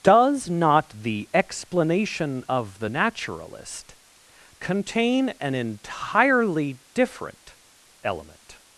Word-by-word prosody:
Does 245 +3 +6
not 155 -6 +3
the 105 -1 -6
explanation 170 -7 0
of 115 -7 -3
the 110 -1 -5
naturalist 220 - -4 0.6
contain 230 +7 0
an 140 -2 -3
entirely 155 - +1
different 255 +1 -3 0.5
element? - - -8
175 Hz, 80 wpm, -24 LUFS, -, 0.6 s, Does